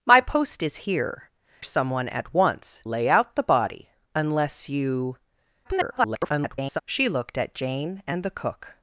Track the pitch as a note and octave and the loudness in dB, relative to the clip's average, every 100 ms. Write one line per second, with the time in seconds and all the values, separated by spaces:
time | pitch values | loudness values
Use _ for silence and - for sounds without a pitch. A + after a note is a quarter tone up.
0 | - B3+ B3+ D4 D4 - D#3+ - - E3+ | 8 6 6 0 0 -2 -4 -4 -4 -2
1 | A2+ - - _ _ _ - D3+ C3 B2+ | -2 -6 -18 _ _ _ -2 0 0 -2
2 | B2 B2 - E3+ F#3 E2+ - - A2+ A#2 | -2 -6 -2 2 4 2 -6 -8 -6 -2
3 | A#2+ F3+ B3 - - C3 G#2+ - - _ | 4 4 4 -2 2 2 2 -6 -20 _
4 | _ D#3 D3+ D3+ D3 - - C#3+ C3+ B2+ | _ -4 0 0 0 -2 -2 -2 0 -2
5 | B2+ B2+ _ _ _ _ _ F#4+ - - | -4 -8 _ _ _ _ _ -2 -2 0
6 | A3 A3 - D3 D3 - C3+ D#3 - - | 0 0 -2 -2 -2 -4 -6 -6 -6 -2
7 | C4 C#3+ A#2 - - - C3 C3 D#3 F#3+ | 0 0 -4 -4 -4 -4 -4 -4 -6 -8
8 | - F3 F#3 - B2 - - - | -6 -6 -6 -6 -8 -8 -20 -20